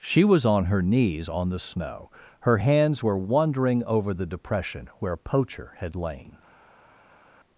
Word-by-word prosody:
She 165 - +5
was 185 - +5
on 105 -3 +3
her 100 +2 +1
knees 95 -5 +1
on 90 +1 -3
the 90 0 -5
snow. - - -9 0.3
Her 120 -3 +3
hands 145 +4 +3
were 110 -3 +1
wandering 130 +4 +1
over 110 -3 0
the 95 0 -5
depression 80 - -6
where 85 - -4
Poacher 130 +10 -3
had 90 0 -9
lain. 80 -6 -9
105 Hz, 150 wpm, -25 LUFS, 90-130 Hz, 0.3 s, She